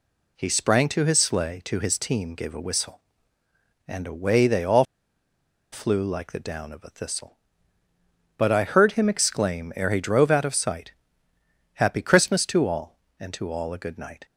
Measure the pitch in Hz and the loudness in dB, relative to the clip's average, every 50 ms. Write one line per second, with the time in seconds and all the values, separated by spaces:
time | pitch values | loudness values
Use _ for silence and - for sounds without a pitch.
0 | _ _ _ _ _ _ _ _ - 90 - - - - 110 120 139 147 - 165 | _ _ _ _ _ _ _ _ -4 -2 -2 0 2 4 4 4 4 2 0 0
1 | 151 156 160 - - - - 92 82 80 87 92 - - - 92 90 92 - - | 0 2 4 2 2 2 0 0 -2 -2 -6 -10 -6 -4 -4 -2 -2 -2 -2 -4
2 | - - 139 110 90 82 85 82 82 78 78 78 87 92 87 - - - - _ | -2 -2 -2 -2 -2 -6 -8 -8 -8 -8 -8 -8 -6 -4 -4 -4 -4 -6 -12 _
3 | _ _ _ _ _ _ _ _ _ _ _ _ _ _ _ _ _ - 92 92 | _ _ _ _ _ _ _ _ _ _ _ _ _ _ _ _ _ -10 -10 -8
4 | 87 85 80 82 92 98 110 120 123 123 117 92 85 90 107 123 131 _ _ _ | -8 -8 -10 -4 0 2 4 4 6 4 2 0 2 4 4 4 4 _ _ _
5 | _ _ _ _ _ _ _ _ _ _ _ _ _ _ - - - 117 104 98 | _ _ _ _ _ _ _ _ _ _ _ _ _ _ -20 -6 -2 0 0 0
6 | 98 98 87 - 90 - - - - - 80 80 76 76 76 76 - - _ - | 0 -2 -4 -6 -8 -10 -12 -10 -8 -8 -10 -10 -10 -12 -16 -16 -18 -20 _ -12
7 | 87 - - - - - _ _ _ _ _ _ _ _ _ _ _ _ _ _ | -10 -8 -8 -10 -10 -14 _ _ _ _ _ _ _ _ _ _ _ _ _ _
8 | _ _ _ _ _ _ _ - 113 104 107 104 101 - - 185 202 214 - 226 | _ _ _ _ _ _ _ 0 2 2 2 2 0 4 4 4 4 6 4 0
9 | 214 208 208 - - - - - 104 95 87 82 82 87 - 92 95 92 104 98 | 0 0 0 0 -2 -2 0 0 -2 0 -2 -4 -8 -10 -6 -4 -2 0 0 -2
10 | 87 98 104 120 151 147 156 143 139 143 131 - - - 85 82 - - _ _ | -2 2 4 4 4 4 4 0 0 -2 -4 -2 -4 -4 -6 -6 -12 -18 _ _
11 | _ _ _ _ _ _ _ _ _ _ _ _ _ _ _ - 117 101 - 110 | _ _ _ _ _ _ _ _ _ _ _ _ _ _ _ 0 0 0 0 -2
12 | - - - 180 - - 196 180 - - - 180 139 95 85 78 80 - _ _ | 2 6 6 6 6 4 -2 -2 -2 0 0 0 2 2 -2 -4 -6 -10 _ _
13 | _ _ _ _ 95 92 92 - 101 85 82 85 82 82 87 90 - 85 80 - | _ _ _ _ -14 -14 -10 -8 -8 -6 -4 -6 -6 -6 -8 -8 -10 -10 -10 -10
14 | - 80 78 - - _ _ | -14 -16 -16 -20 -20 _ _